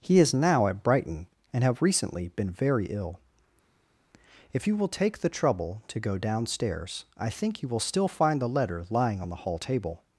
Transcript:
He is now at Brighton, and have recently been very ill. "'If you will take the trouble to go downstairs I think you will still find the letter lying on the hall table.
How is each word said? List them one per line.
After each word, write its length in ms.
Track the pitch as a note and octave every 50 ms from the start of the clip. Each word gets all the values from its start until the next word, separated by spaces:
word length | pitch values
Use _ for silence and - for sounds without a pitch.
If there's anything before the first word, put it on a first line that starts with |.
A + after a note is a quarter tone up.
| -
He 140 | - F#3
is 160 | F#3 D#3+ - -
now 320 | C3 D3+ F3+ E3+ B2+ G#2
at 160 | G2 F#2+ G2+
Brighton, 460 | - A#2+ B2+ D3 - - E2 D#2+ F2+ _ _ _ _ _ -
and 100 | A#2+ B2
have 200 | C3 A#2+ - E3
recently 460 | F#3 G3 - - - - F2 F2+ F2
been 200 | _ - G#2 F#2+
very 380 | F2 - C3 C#3 C#3 A#2 F#2+
ill. 320 | - G2 G#2 F#2+ E2+ F2+ - _ _ _ _ _ _ _ _ _ _ _ _ _ _ _ _ _ _ - _ _ _ - - - _
"'If 140 | - B2+ -
you 100 | G#3 G#3+
will 140 | G#3 G3+ F#3
take 300 | - - F#3+ G#3+ G#3+ -
the 100 | - F3
trouble 520 | - - - C#3+ A2+ F2 E2 E2+ F#2 A2 - -
to 100 | - A2+
go 200 | G#2 A2 G2 F#2
downstairs 880 | - A2 A2 A2+ A#2 - - - A#2+ G#2 E2 E2 E2+ - - - - _ _
I 140 | - A2 A2+
think 320 | - - G#3+ A3 G#3+ -
you 80 | - B2+
will 100 | A#2+ A2+
still 280 | - - - F#3+ G3 F#3
find 340 | - - D#3+ D#3 D#3 C#3
the 80 | B2 A#2+
letter 340 | B2+ C#3+ C3 F#2+ F2 E2+ F2 F2+
lying 320 | G#2+ A#2+ B2+ A#2 G#2 F#2+
on 100 | F#2 F2+
the 160 | F2 - -
hall 140 | F#2+ E2+ E2
table. 420 | - - C3 B2 G2+ E2 E2 - _ _ _